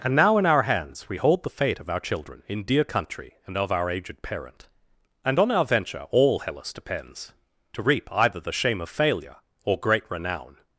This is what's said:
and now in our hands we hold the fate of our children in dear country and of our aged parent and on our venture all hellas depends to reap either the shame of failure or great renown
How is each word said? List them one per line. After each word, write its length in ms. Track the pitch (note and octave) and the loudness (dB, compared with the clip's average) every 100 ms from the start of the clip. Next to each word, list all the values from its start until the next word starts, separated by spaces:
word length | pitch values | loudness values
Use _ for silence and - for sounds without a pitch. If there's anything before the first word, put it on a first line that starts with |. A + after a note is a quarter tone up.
and 120 | C3 | 2
now 220 | C3 F#3+ A3 | 4 6 4
in 80 | F#3 | 4
our 160 | D3 | 4
hands 460 | A2 G2+ C#2+ - - | 4 0 -2 -14 -10
we 80 | F#2 | 0
hold 260 | C#3+ F3+ | 2 2
the 60 | - | -2
fate 280 | - C#3 - | -2 -2 -2
of 80 | D#2+ | -4
our 120 | F2 | -4
children 420 | - F2 D2+ - - | -2 -6 -6 -16 -8
in 160 | G#2 | -8
dear 200 | G2 C#3 | 0 0
country 520 | D3 G#2 E2 - B1 _ | 2 -2 -4 -14 -16 _
and 100 | - | -6
of 160 | F#2+ G2 | -4 0
our 160 | F2+ F2 | 0 0
aged 360 | F2+ F2 F2+ | -2 -6 -14
parent 440 | - F#2 B1 _ - _ _ _ _ _ | -10 -8 -10 _ -20 _ _ _ _ _
and 140 | C3 C#3 | -2 2
on 140 | A3 | 2
our 120 | G#3+ | 2
venture 440 | C#3 A#2 - C2+ C#2+ | 2 0 0 -10 2
all 300 | A#2+ C#3 A2+ | 4 6 4
hellas 340 | - C#2+ - | -4 -10 -12
depends 600 | - - F2 B1 - - _ _ _ _ | -14 -8 -8 -8 -18 -18 _ _ _ _
to 100 | - | -2
reap 260 | A2 C#3+ - | 0 0 0
either 300 | F#2+ A#2 F2+ | 2 2 2
the 120 | E2+ | -6
shame 280 | - B2+ G#2 | -2 -2 -2
of 80 | E2 | -6
failure 480 | - D3+ G2 D2 - _ _ - | 0 0 0 -6 -20 _ _ -2
or 120 | F#2 | 0
great 320 | A2 A2 - | 2 0 0
renown 460 | E2+ F2+ E2+ B1+ - _ | -6 -6 -6 -10 -20 _